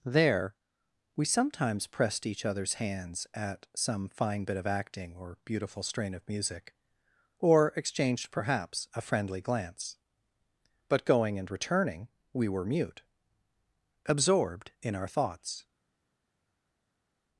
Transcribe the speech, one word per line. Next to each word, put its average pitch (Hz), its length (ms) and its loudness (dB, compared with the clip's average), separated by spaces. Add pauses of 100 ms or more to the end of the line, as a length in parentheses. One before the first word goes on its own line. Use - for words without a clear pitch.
There, 120 520 4 (600)
we 151 100 0
sometimes 147 600 0
pressed - 400 -2
each 107 180 -4
other's 98 320 -2
hands 95 580 -6
at 101 420 -8
some 98 340 -2
fine 104 360 -2
bit 98 120 -2
of 92 80 -6
acting 98 500 -4
or 87 300 -14
beautiful 104 380 -4
strain 98 320 -4
of 87 120 -12
music, 101 460 -6 (640)
or 156 380 6
exchanged, 127 560 -2
perhaps, 110 640 -2
a 117 60 -4
friendly 98 400 -2
glance, 101 560 -6 (920)
but 139 160 2
going 110 320 4
and 92 140 -6
returning 113 560 0 (260)
we 117 160 2
were 95 160 0
mute, 139 380 -2 (1040)
absorbed 143 640 2 (100)
in 107 140 -2
our 95 120 -4
thoughts. - 600 -4 (1700)